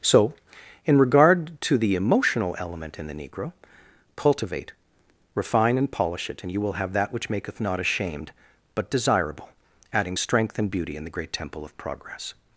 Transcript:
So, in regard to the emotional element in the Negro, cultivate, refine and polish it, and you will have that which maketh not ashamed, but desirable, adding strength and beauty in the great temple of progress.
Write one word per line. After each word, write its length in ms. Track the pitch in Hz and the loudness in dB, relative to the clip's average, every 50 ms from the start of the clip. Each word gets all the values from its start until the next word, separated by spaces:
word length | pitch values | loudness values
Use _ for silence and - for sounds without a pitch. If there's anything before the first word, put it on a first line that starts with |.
So, 340 | - - - 117 104 127 - - _ _ - - - - - _ _ | 2 6 6 6 6 4 -2 -12 _ _ -20 -20 -20 -20 -20 _ _
in 120 | - 147 | 4 6
regard 640 | 139 135 127 127 143 151 170 185 180 160 165 165 - | 6 6 6 8 8 8 8 6 4 0 -8 -10 -8
to 160 | - - 147 | 0 0 2
the 180 | 117 110 101 95 | 2 4 2 2
emotional 600 | 90 95 110 185 262 262 - - 120 101 90 - - | 2 2 2 2 2 2 0 0 0 -2 -2 -2 -4
element 380 | 90 87 87 82 80 78 - | -8 -8 -8 -8 -10 -10 -10
in 100 | - 78 | -10 -10
the 60 | 76 73 | -8 -8
Negro, 400 | 76 71 65 - 95 101 165 - _ - _ - - - - _ _ _ _ _ | -10 -10 -10 -8 -8 -8 -8 -10 _ -20 _ -20 -20 -20 -20 _ _ _ _ _
cultivate, 560 | - - 147 139 - - 85 80 71 73 - - _ _ _ _ _ _ _ _ _ _ _ _ | 2 2 2 4 4 -2 -4 -4 -6 -8 -10 -18 _ _ _ _ _ _ _ _ _ _ _ _
refine 420 | 107 95 - - 110 110 117 120 | -6 -4 2 2 4 4 4 4
and 140 | 131 139 135 | 2 0 -2
polish 380 | - - 95 82 87 90 - - | 0 -2 -2 -2 -2 -6 -8 -8
it, 120 | 73 - - | -10 -8 -8
and 80 | 90 | -4
you 80 | 90 101 | -4 -2
will 140 | 104 104 95 | -2 -2 -2
have 200 | 101 98 92 92 | -4 -4 -2 0
that 200 | 101 101 - - | -2 -2 -2 -4
which 160 | 117 - - | -8 -6 -4
maketh 300 | 110 101 - - - - | -6 -6 -6 -8 -8 -4
not 200 | 110 98 92 90 | -4 -2 -2 -2
ashamed, 520 | 90 - - - 98 87 78 71 78 - - _ _ _ _ _ _ _ _ | -2 -4 -2 -2 -4 -4 -6 -8 -10 -12 -16 _ _ _ _ _ _ _ _
but 140 | 110 98 _ | -6 -4 _
desirable, 600 | - 127 - 139 113 95 82 76 76 - - - _ _ _ _ _ _ _ _ - | -4 -2 2 2 2 2 2 -2 -6 -12 -16 -20 _ _ _ _ _ _ _ _ -4
adding 240 | 107 98 90 92 | -2 -2 -2 -4
strength 420 | - - - - 113 113 104 - | -6 -2 0 2 0 0 0 -2
and 140 | - 107 98 | -4 -4 -2
beauty 260 | 92 92 82 - 71 | -2 -4 -4 -4 -8
in 80 | 76 78 | -10 -10
the 60 | 82 | -8
great 220 | - 87 80 71 | -8 -8 -8 -8
temple 320 | - - 78 71 - 78 76 | -8 -10 -10 -10 -10 -12 -12
of 120 | 73 _ | -12 _
progress. 560 | - - 76 71 69 - - - - - - - _ _ _ _ | -10 -10 -10 -10 -10 -12 -18 -14 -12 -14 -14 -14 _ _ _ _